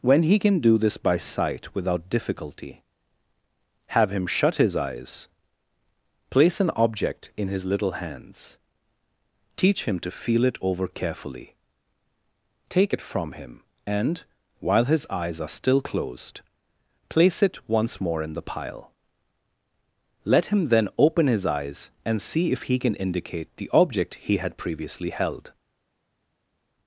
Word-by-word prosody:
When 135 +6 +6
he 195 +7 +5
can 200 -3 +3
do 115 -5 +5
this 110 -1 +1
by - - +1
sight - - -1
without 90 -2 -2
difficulty, 120 +2 -5 1.1
have 110 -3 +3
him 95 -2 -3
shut 85 - +2
his - - +3
eyes, 60 +1 -4 1.0
place 160 +8 +5
an 185 -5 +3
object 115 -2 -1
in 100 -2 -3
his 95 -1 -4
little 100 +1 0
hands, - - -11 1.0
teach 195 +1 +3
him 100 -6 -1
to 90 - -5
feel 115 +5 0
it 130 -2 +2
over 95 0 -1
carefully, - - -8 1.1
take 190 +2 +3
it - - 0
from - - -5
him, - - -15 0.2
and, 105 +11 -1 0.4
while 115 - +3
his 155 +2 +2
eyes 85 -3 -4
are 80 - -5
still 130 +1 +3
closed, 60 - -6 0.7
place 175 +5 +4
it 195 -2 +3
once 110 +1 +1
more 85 -4 -2
in 80 0 -7
the 85 - -8
pile. - - -9 1.3
Let - - +4
him 200 -5 +1
then 115 -4 +4
open 160 0 +5
his 110 -7 +1
eyes 70 -1 -3
and 110 -1 0
see 165 - +2
if - - -2
he 125 0 0
can 125 -4 0
indicate 90 -3 -5
the - - -8
object - - +3
he - - -1
had - - -5
previously 80 -2 -5
held. - - -4
110 Hz, 145 wpm, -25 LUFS, 90-140 Hz, 1.3 s, When